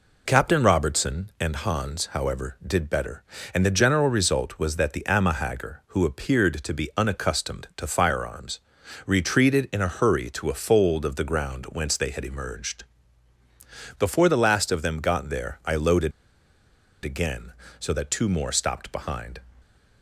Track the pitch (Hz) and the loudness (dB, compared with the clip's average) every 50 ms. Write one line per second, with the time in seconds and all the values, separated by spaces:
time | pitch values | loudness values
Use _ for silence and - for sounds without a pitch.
0 | _ _ _ _ _ - 131 131 143 - 175 151 127 104 87 78 71 76 69 - | _ _ _ _ _ 4 4 4 4 4 2 6 6 6 6 6 2 0 -2 -2
1 | - 69 65 80 98 107 _ _ 82 80 76 76 - 110 82 73 65 71 73 82 | -4 -2 -4 -6 -8 -10 _ _ -4 -4 -2 -2 -2 -2 -2 -2 -4 -6 -6 -8
2 | - - - 71 67 67 67 65 67 69 - _ - 73 92 90 78 73 - 76 | -8 -6 -4 -2 -2 -2 -2 -2 -6 -10 -10 _ -6 -2 0 0 0 0 -2 -2
3 | 69 - - - _ _ - - - - - 90 92 101 98 90 120 127 147 151 | -2 -4 -10 -14 _ _ -16 -16 -16 -4 0 2 2 4 4 4 4 4 4 4
4 | 147 135 120 107 87 - 73 65 64 - - - 82 78 76 82 78 73 - 76 | 2 2 2 2 2 2 2 0 0 -4 -4 -4 -2 -2 0 0 0 0 0 -6
5 | - - 95 104 95 90 78 - 78 62 62 64 - - - - _ _ - 98 | -2 2 2 4 4 2 2 0 -2 -6 -6 -8 -10 -12 -14 -16 _ _ 0 2
6 | 87 78 - - - - 135 123 101 85 73 76 - - 76 73 80 - _ - | 2 2 0 -4 -2 0 2 4 4 2 2 -2 -8 -6 -4 -4 -6 -4 _ 0
7 | 113 110 92 - - 92 80 - - - - - - - _ - - - - - | 0 0 0 0 -2 0 0 0 -4 -6 -10 -12 -14 -16 _ -10 -8 -4 0 2
8 | 90 82 67 62 60 58 58 - - - - - _ _ _ _ _ - - - | 2 2 2 -2 -4 -8 -10 -14 -12 -12 -12 -12 _ _ _ _ _ -18 -18 -12
9 | - - 98 95 82 - - 135 127 135 131 139 131 - - 101 98 87 - - | -2 2 2 2 2 2 2 4 4 4 4 2 -2 -2 -2 -2 -2 -2 0 2
10 | 120 113 87 67 62 60 - - - 76 67 - - - 113 107 98 87 80 78 | 2 4 4 2 -2 -6 -10 -6 -4 -4 -4 -4 2 4 6 6 6 4 2 0
11 | 73 76 67 80 78 73 82 80 73 67 65 65 65 - - 80 78 73 - - | -2 -4 -4 -4 -4 -2 -2 -2 -2 -4 -8 -10 -12 -10 -6 -6 -4 -2 -2 -2
12 | - 65 67 71 65 62 65 67 65 62 58 55 - - - - - _ _ _ | -2 -4 -4 -8 -10 -8 -10 -10 -10 -10 -10 -10 -10 -12 -12 -12 -16 _ _ _
13 | _ _ _ _ _ _ _ _ _ _ _ _ - _ - - - - - _ | _ _ _ _ _ _ _ _ _ _ _ _ -20 _ -20 -18 -18 -18 -2 _
14 | 104 101 - 165 175 180 156 120 113 110 104 104 - - 92 80 78 85 80 78 | -2 0 4 4 4 6 6 4 4 4 4 2 2 -2 -2 -2 -2 -4 -4 0
15 | 73 90 87 73 69 76 73 64 62 60 - - - 82 80 78 78 82 87 87 | 0 0 0 0 -2 -4 -6 -6 -6 -8 -10 -8 -4 -2 -2 0 4 4 4 4
16 | - 78 - _ _ _ _ _ _ _ _ _ _ _ _ _ _ _ _ _ | 4 0 -4 _ _ _ _ _ _ _ _ _ _ _ _ _ _ _ _ _
17 | - - 69 69 87 78 69 58 57 - - - - - - - - - 78 76 | -10 -10 -4 -2 -2 -2 -2 -6 -10 -18 -20 -20 -20 -20 -18 -10 -6 -4 -2 -4
18 | 73 - - - 120 104 92 80 69 64 - - - 73 62 - - - - - | -2 -2 -2 0 2 0 2 0 -2 -2 -2 -2 -2 -2 -6 -6 -12 -10 -10 -8
19 | - - 69 58 58 60 62 - - - _ - _ _ _ _ _ _ _ _ | -6 -6 -8 -8 -8 -12 -16 -16 -18 -20 _ -20 _ _ _ _ _ _ _ _